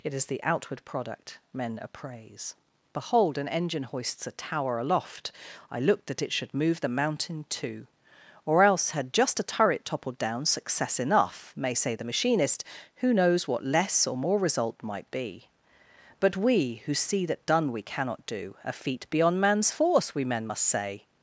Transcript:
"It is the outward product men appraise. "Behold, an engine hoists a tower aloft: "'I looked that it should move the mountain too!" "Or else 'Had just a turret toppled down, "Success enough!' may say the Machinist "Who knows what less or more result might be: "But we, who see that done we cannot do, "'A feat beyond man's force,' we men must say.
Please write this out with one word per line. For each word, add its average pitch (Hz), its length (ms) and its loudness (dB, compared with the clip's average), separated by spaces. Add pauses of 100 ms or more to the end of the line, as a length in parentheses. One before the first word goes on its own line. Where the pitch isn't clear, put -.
"It 147 100 -6
is 135 120 -4
the - 180 -6
outward 147 400 -2
product - 540 -8 (160)
men 117 260 -6
appraise. 110 760 -14 (360)
"Behold, 170 460 2
an 143 100 -4
engine 165 360 -2
hoists 123 420 -6
a 120 60 -6
tower 135 480 -4
aloft: - 520 -2 (380)
"'I 120 120 -4
looked 170 260 2
that 139 160 -4
it - 80 -6
should - 240 -4
move 160 260 2
the 139 80 -2
mountain 151 600 -2
too!" 117 360 -8 (580)
"Or 160 200 6
else 196 260 6
'Had 131 240 -4
just - 260 2
a 214 40 -2
turret - 420 2
toppled 135 320 -6
down, 117 300 -2
"Success - 520 0
enough!' 135 560 2
may 131 200 -2
say 117 200 0
the 113 80 -10
Machinist 156 600 2 (340)
"Who 254 160 2
knows 175 340 4
what 123 160 0
less 151 440 2
or 127 100 -4
more 170 220 0
result 131 420 0
might 104 300 -8
be: 120 380 -8 (720)
"But 185 160 4
we, 185 500 2
who 147 100 0
see 185 320 0
that - 180 -6
done 156 260 2
we 110 120 -6
cannot - 420 -6
do, 98 300 -8 (100)
"'A 123 80 -4
feat - 380 -6
beyond 165 280 4
man's 208 300 4
force,' 320 460 2
we 139 100 0
men 117 220 -2
must 110 180 -4
say. 101 400 -2 (200)